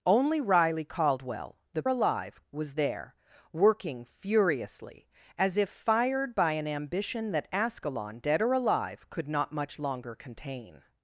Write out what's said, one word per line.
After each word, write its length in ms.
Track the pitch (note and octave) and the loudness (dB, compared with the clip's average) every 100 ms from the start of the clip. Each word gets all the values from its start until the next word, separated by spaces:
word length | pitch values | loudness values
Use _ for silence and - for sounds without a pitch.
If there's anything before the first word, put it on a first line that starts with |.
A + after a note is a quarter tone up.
Only 360 | - A3 C#4+ D#4 | 6 4 4 0
Riley 420 | A3 F3+ E3 D#3+ | 4 4 4 0
Caldwell, 760 | D3+ - D3+ C3 B2+ G#2 C#2+ - _ | -6 2 2 2 -2 -6 -8 -14 _
the 100 | - C4 | -4 0
alive, 560 | B3+ G3 A2+ F#2+ - _ | 2 2 0 -4 -12 _
was 240 | D3 D3+ C#3 | -6 -4 0
there, 400 | C#3+ G2 - _ _ - _ | 0 -2 -10 _ _ -20 _
working 540 | D#3+ G#3 G#3 D#3+ B2 B2 | 4 4 4 -4 -8 -12
furiously, 1040 | - F#3+ G#3+ F#3 C3+ G#2 - G#2+ - _ _ - - | -12 0 4 4 2 -4 -8 -10 -16 _ _ -20 -2
as 200 | F#3+ F#3 | 0 2
if 100 | G3 | 0
fired 680 | - - A3 B3+ C4+ C4+ | -2 0 2 2 0 -2
by 200 | A3 E3 | 0 0
an 140 | D#3 D3+ | 0 -2
ambition 640 | D3 D3 F#3 G3+ A#3 A3 | -4 -2 -4 -4 -4 -2
that 180 | E3 - | -2 -2
Ascalon, 680 | F#3+ A#3 - D3+ C3 G#2 A2+ | -2 -2 -2 -4 -4 -6 -4
dead 220 | D3 D#3+ | 0 2
or 120 | A3+ | 2
alive, 560 | C4 A#3+ D3+ F#2+ F#3+ - | 2 2 0 -2 -8 -10
could 180 | - C#3+ | -8 -2
not 240 | D3+ C#3 | -2 -2
much 260 | D3+ C#3+ - | -4 -6 -4
longer 380 | C#3+ B2+ A#2+ A2+ | -4 -4 -8 -12
contain. 680 | - A#2 C#3+ C3 G#2 D2 _ _ | -12 -12 -8 -8 -10 -20 _ _